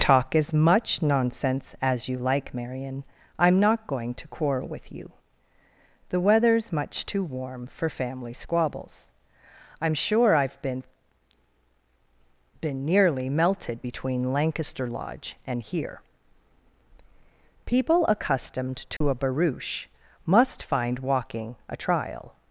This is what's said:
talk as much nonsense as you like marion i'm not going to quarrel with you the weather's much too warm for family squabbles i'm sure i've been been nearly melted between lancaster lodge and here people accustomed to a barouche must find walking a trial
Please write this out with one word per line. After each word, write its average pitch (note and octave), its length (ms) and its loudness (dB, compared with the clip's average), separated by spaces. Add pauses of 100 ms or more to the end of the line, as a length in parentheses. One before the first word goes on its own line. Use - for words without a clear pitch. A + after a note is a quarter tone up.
talk C3 320 4
as D#3 160 2
much E3 520 4
nonsense C3+ 760 0
as C3 300 -2
you B2+ 80 -4
like C3 380 -2
marion C3 480 -6 (340)
i'm F3+ 220 6
not G#3+ 260 2
going A#2+ 300 -4
to - 140 -14
quarrel C#3+ 380 -2
with D#3 240 -10
you - 200 -12 (960)
the F3+ 100 0
weather's A3 540 4
much - 320 -4
too G3 180 -2
warm B2+ 440 -6
for - 200 -4
family B2+ 460 -6
squabbles - 760 -2 (680)
i'm D#3+ 140 0
sure G#3+ 420 4
i've C#3 280 0
been B2+ 220 -4 (1800)
been C3+ 220 -4
nearly D3+ 460 2
melted D#3+ 540 0
between B2+ 500 -2
lancaster D3 580 -2
lodge A#2+ 560 -8
and A#2+ 160 -4
here - 400 -6 (1600)
people D4+ 420 4
accustomed - 840 -2
to - 180 2
a C3 80 2
barouche C3+ 720 -2 (360)
must G#3+ 380 4
find B2 380 -2
walking B2 580 -2 (140)
a - 60 -8
trial - 600 -4 (140)